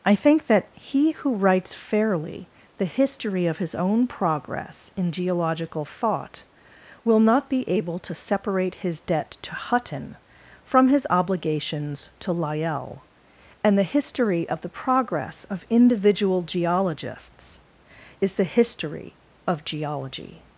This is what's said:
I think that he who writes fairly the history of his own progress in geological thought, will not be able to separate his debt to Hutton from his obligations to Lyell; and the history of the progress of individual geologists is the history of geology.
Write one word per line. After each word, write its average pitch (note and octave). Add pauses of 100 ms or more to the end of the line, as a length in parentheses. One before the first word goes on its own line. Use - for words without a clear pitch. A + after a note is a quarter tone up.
I G3+
think D4
that G#3
he D4
who C#4
writes F#3+
fairly G3 (300)
the G3+
history G3
of E3
his E3
own G#3+
progress -
in F3
geological E3
thought, - (600)
will A3
not A3+
be B3+
able F3
to -
separate F#3+
his E3+
debt -
to -
Hutton - (460)
from C4
his C4+
obligations D#3 (100)
to -
Lyell; D3+ (580)
and G#3
the G3
history A3
of -
the -
progress G#3+
of F#3
individual G#3
geologists E3+ (600)
is G3
the F#3+
history - (280)
of E3
geology. D3 (120)